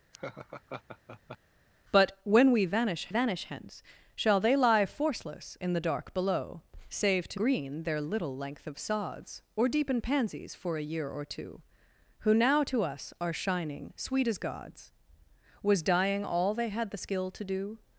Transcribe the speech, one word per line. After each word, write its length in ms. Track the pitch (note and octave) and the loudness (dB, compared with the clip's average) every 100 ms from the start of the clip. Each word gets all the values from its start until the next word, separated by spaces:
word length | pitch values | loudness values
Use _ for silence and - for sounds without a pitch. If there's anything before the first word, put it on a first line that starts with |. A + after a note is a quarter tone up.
| _ - C3+ - - C#3 _ B2+ _ - - A2+ _ - _ _ _ _ _ | _ -12 -12 -12 -16 -18 _ -14 _ -20 -18 -20 _ -20 _ _ _ _ _
But, 220 | G3 F#3+ - | 4 4 0
when 280 | G#3 A3 C4+ | 4 6 8
we 140 | A#3+ | 6
vanish 420 | F#3 G3+ A#3+ E3 - | 2 0 -2 -4 -4
vanish 400 | G#3 B3 F3+ - | -2 0 -2 -6
hence, 340 | C#3 - - - - _ - | -12 -12 -20 -20 -20 _ -2
Shall 220 | A3 G3+ | 2 4
they 160 | A3 C#4 | 4 4
lie 300 | B3 A3 G3 | 6 4 2
forceless 720 | - D4+ - D3+ D#3 - - | 0 -2 -2 -8 -12 -14 -6
in 120 | F3+ | -2
the 80 | F3 | 0
dark 340 | D#3+ C3+ - | 0 -2 -4
below, 480 | F#3+ F#3+ E3 F2 D#3+ _ - - | -2 0 0 -4 -12 _ -18 -14
Save 400 | - G3+ F#3 F3 | -2 2 2 -2
to 120 | |
green 500 | G3 A#3+ A#3 C#3 D3 | -2 2 2 -2 -6
their 160 | E3 D3+ | -2 -2
little 360 | D3 G#3+ D#3+ C3 | -2 -2 -2 -4
length 320 | C#3 C#3+ - | -8 -8 -12
of 100 | C#3+ | -10
sods, 640 | - G#3+ E3 - F3+ - _ - | -4 -2 -4 -8 -14 -18 _ 0
Or 120 | B3 | 2
deepen 320 | D4 C#4+ B3 | 2 0 0
pansies 540 | A#3 C#4 A3+ - - | 0 0 0 -4 -12
for 220 | - F3+ D#3 | -6 -4 -4
a 80 | |
year 240 | D3+ D#3+ C#3+ | -4 -4 -4
or 160 | D3 | -6
two, 380 | C#3+ - G2 - - _ _ _ _ _ | -8 -8 -10 -12 -20 _ _ _ _ _
Who 140 | G#3+ | 4
now 280 | A3 A#3+ D4 | 6 6 4
to 180 | C#4+ B3+ | 2 0
us 280 | D#3+ C#3 - - | 0 -4 -12 -4
are 120 | F3 | -4
shining 600 | D#3+ - F3+ D#3+ C#3+ E3 - | -2 -2 -2 -2 -6 -10 -10
sweet 320 | - C4+ A#3 | -2 0 0
as 100 | G3+ | -2
gods? 540 | D#3+ - - - - _ _ - _ _ _ - | -4 -6 -12 -16 -20 _ _ -20 _ _ _ -4
Was 200 | G3+ G3 | 2 2
dying 420 | D#3 F3+ G3 G3+ | 4 2 2 0
all 300 | G3+ F3 F#3 | 0 2 2
they 140 | G#3+ A#3 | 0 -2
had 200 | G#3 A3 | -2 -4
the 80 | F#3+ | -6
skill 320 | - F#3 F#3 | -4 -2 -2
to 120 | - | -6
do? 360 | F#3+ F#3+ G3 A3 _ | -4 -4 -4 -8 _